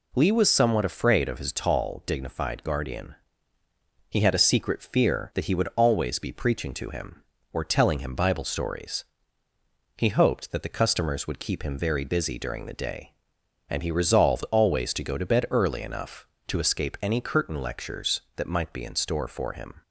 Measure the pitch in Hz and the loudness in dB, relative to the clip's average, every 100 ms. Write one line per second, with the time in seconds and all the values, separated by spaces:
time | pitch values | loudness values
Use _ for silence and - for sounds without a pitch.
0 | _ 123 175 226 208 - 120 110 98 - | _ 2 4 4 4 4 4 4 0 2
1 | 120 98 67 62 71 - 90 71 52 50 | 4 4 2 -4 -6 -2 2 2 0 -6
2 | - 73 65 - 65 57 76 73 71 57 | -4 -4 -4 -4 -6 -4 -4 -4 -4 -8
3 | 50 - _ _ _ _ _ _ _ _ | -10 -18 _ _ _ _ _ _ _ _
4 | _ 107 101 90 - 117 - - - 127 | _ 2 4 4 4 2 0 -4 -2 2
5 | 110 58 50 - 85 90 92 - 117 101 | 2 0 -2 -4 0 0 0 4 4 4
6 | 65 - 69 - 120 117 71 65 55 58 | 0 -4 -8 -2 -2 0 -4 -8 -8 -8
7 | 50 - _ _ _ 80 82 - 113 71 | -12 -16 _ _ _ -6 -2 2 4 2
8 | 67 65 92 90 69 - 58 50 50 - | -2 0 0 0 -2 -4 -4 -6 -8 -10
9 | - _ _ _ _ _ _ _ _ - | -10 _ _ _ _ _ _ _ _ -2
10 | 113 117 123 64 - 80 - - 113 - | 0 4 4 2 -6 -6 -6 0 0 2
11 | 80 69 - 73 - 92 71 69 80 73 | 0 -2 -4 -6 -4 -4 -4 -2 0 0
12 | 69 87 76 60 64 55 52 - 62 50 | 0 0 0 -4 -6 -6 -8 -6 -6 -6
13 | - _ _ _ _ _ _ 71 82 82 | -14 _ _ _ _ _ _ -4 0 0
14 | 87 110 76 62 - 110 107 69 62 - | 4 6 6 4 2 4 4 2 -2 -4
15 | 73 69 90 117 - 127 92 60 53 55 | -4 -4 2 0 2 2 2 -2 -6 -8
16 | 92 - _ _ - 85 80 - 71 - | -8 -14 _ _ -4 -2 0 0 -4 -2
17 | 101 120 - 151 - 71 64 - - 50 | -2 -2 0 -2 -2 -4 -6 -8 -10 -6
18 | - - _ - - 87 80 65 57 - | -4 -4 _ -8 -2 -2 -2 -6 -6 -6
19 | - 78 64 - 62 50 - - _ | -2 -2 -2 -6 -6 -6 -12 -16 _